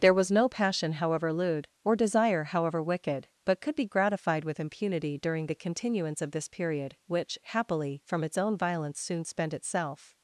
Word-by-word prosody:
There 185 0 +10
was 190 0 +4
no 220 +5 +7
passion 190 -8 +1
however 165 0 +1
lewd, 165 -3 0 0.2
or 220 +2 +4
desire 220 -7 +4
however 165 +1 +1
wicked, 155 -5 -2 0.2
but 190 -1 +3
could 300 +1 -3
be 280 -5 +1
gratified 190 -6 +2
with 155 -2 -4
impunity 160 -2 -3
during 160 0 -2
the 160 - -2
continuance 175 -3 -2
of 150 -2 -3
this 155 -2 -4
period 150 -6 -3
which, 175 -1 -1
happily, 155 -11 -2
from 175 -3 -1
its 160 +4 -4
own 205 +2 +2
violence 170 -5 -1
soon 170 -4 -3
spent 160 -2 -3
itself. 155 -1 -4
170 Hz, 180 wpm, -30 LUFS, 155-195 Hz, 0.2 s, There